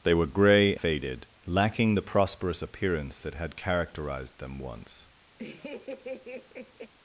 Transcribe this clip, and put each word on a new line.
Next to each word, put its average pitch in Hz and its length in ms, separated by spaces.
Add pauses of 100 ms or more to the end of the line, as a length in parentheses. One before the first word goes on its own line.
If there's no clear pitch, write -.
They 87 120
were 82 100
grey 101 500
faded, 67 500 (200)
lacking 107 480
the 95 80
prosperous 92 580
appearance 80 600
that 76 140
had 80 220
characterized 76 840
them 65 200
once. - 500 (2000)